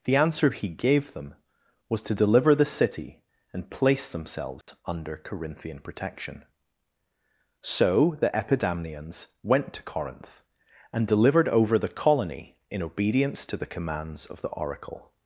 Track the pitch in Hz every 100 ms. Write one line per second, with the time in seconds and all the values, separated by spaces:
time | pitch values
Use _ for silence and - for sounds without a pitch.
0 | - 135 160 156 143 - 92 82 123 143
1 | 143 - 71 - _ _ _ _ _ 113
2 | - 104 104 117 147 147 143 - 117 -
3 | 67 - _ _ _ 92 - - 131 139
4 | - 90 80 - 67 67 - - - 85
5 | 78 78 - 92 80 76 82 73 - -
6 | 98 - - 69 _ _ _ _ _ _
7 | _ _ _ _ _ _ - - 98 95
8 | 165 151 107 110 - 135 98 85 80 76
9 | 78 - - _ 98 131 143 - - -
10 | 69 64 - - _ _ _ _ _ 117
11 | 107 104 120 160 151 117 107 110 92 -
12 | 156 147 90 69 - _ _ 104 82 -
13 | 104 127 139 - - - - - 85 78
14 | 80 76 - - - - 73 69 - -
15 | - _